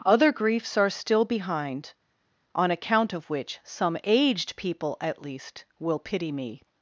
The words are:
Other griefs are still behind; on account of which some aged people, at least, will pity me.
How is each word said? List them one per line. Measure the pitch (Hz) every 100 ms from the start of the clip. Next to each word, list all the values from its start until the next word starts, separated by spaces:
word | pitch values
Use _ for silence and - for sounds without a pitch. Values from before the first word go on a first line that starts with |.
Other | 190 226 302
griefs | - 220 226 - 214
are | 196
still | - - 220
behind; | 226 226 185 160 147 135 - _ _ _ _ _ _
on | - 180
account | 170 - 220 220
of | 175 -
which | 147 120 -
some | - - 175 165
aged | 196 226 285 190 - -
people, | 190 160 156 -
at | 160 -
least, | 143 131 - - - _
will | 165 151
pity | - 185 165
me. | 143 123 120 _ _